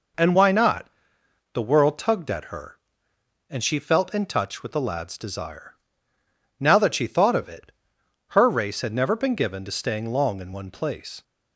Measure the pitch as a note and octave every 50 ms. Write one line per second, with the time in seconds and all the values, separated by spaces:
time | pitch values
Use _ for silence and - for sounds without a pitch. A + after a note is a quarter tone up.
0 | _ _ _ - E3 F3+ F3+ F#3 G3 G3 F#3+ G#3 A#3 G3+ F2+ - - _ _ _
1 | _ _ _ _ _ _ _ _ _ _ _ C3 G#2+ A2 C#3+ D3+ C#3+ C#3+ D3 -
2 | - - A3+ F#3+ D#3 B2 G2 D#2 - - - D#2 D2 D2 - _ _ _ _ _
3 | _ _ _ _ _ _ _ _ _ _ D#3 B2+ - - D#3+ C#3+ - - E3 E3+
4 | F#3 - - G#3 G3+ - - A#2 G2 - - - - A#2+ - D3+ C3+ G#2+ E2+ E2+
5 | E2+ - - - - G#2 - G2+ E2+ D#2+ D#2 D2+ - - _ _ _ _ _ _
6 | _ _ _ _ _ _ _ _ _ _ _ _ C3+ D3 E3+ G#3+ G#3 E3+ - -
7 | B2 G#2 - E3 F#3+ A#3 A3+ B2+ - - E2+ - - _ _ _ _ _ _ _
8 | _ _ _ _ _ _ - G3 A#3 B3+ E3 A#2+ G#2+ G#2 G2+ - - A2 G#2+ B2
9 | C3 D3 G#3+ A3 - C4+ B3 - B2+ G2 F#2 F#2+ F#2+ F#2+ - - - B2+ A2 G#2+
10 | A2 A2+ A#2+ C#3 C#3+ A#2+ G2+ G2 F#2 F#2 F#2+ G2 G2 F#2+ - - D#3+ D3+ A2 -
11 | - - - - _ _ _ _ _ _ _